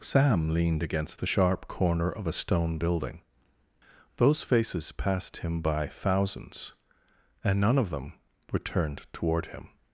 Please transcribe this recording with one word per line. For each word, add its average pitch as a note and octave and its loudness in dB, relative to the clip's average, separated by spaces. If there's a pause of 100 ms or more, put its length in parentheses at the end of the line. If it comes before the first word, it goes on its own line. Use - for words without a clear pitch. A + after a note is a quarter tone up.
Sam A#2 4
leaned E2 2
against D#2 -4
the F2+ -2
sharp F#2 2
corner E2+ 0
of G2 -6
a D#2+ -2
stone E2 0
building. E2 -2 (960)
Those C#3+ 4
faces A2+ 0
passed - -2
him E2+ -2
by D2+ 0
thousands, - -4 (680)
and G2 2
none A#2+ 4
of G2 0
them C#2 -8 (340)
were - 0
turned D2+ -2
toward E2 -2
him. - -14 (240)